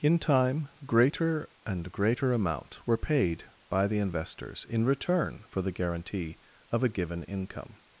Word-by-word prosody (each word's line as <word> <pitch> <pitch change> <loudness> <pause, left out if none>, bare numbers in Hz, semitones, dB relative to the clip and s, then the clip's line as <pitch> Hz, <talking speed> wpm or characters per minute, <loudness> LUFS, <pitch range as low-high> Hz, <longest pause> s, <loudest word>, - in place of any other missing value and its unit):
In 155 +3 +6
time, 140 -1 +3
greater 145 +5 +3
and 90 -4 -4
greater 120 +7 +2
amount 90 - -2
were 115 -1 +4
paid 110 - +1 0.3
by 95 +2 +3
the 105 +1 +1
investors 85 -6 -3
in 115 -1 +1
return 140 -1 +1
for 95 - -2
the 95 0 -1
guarantee 85 -1 -3 0.3
of 115 +2 +1
a 125 - +5
given 85 -5 -3
income. 95 -1 -7
110 Hz, 150 wpm, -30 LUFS, 90-135 Hz, 0.3 s, In